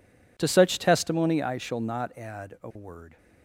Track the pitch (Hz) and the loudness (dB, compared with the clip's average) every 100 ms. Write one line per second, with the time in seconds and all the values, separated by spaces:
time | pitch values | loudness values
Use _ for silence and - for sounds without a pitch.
0 | _ _ _ - 156 - 185 - - 165 | _ _ _ -4 2 6 6 4 4 4
1 | - 165 165 160 127 127 - 120 113 120 | 2 0 2 0 -2 -6 -6 -4 -4 -4
2 | 120 - 113 107 98 - 117 107 98 85 | -6 -10 -12 -12 -14 -14 -16 -14 -16 -16
3 | 82 80 _ _ | -18 -20 _ _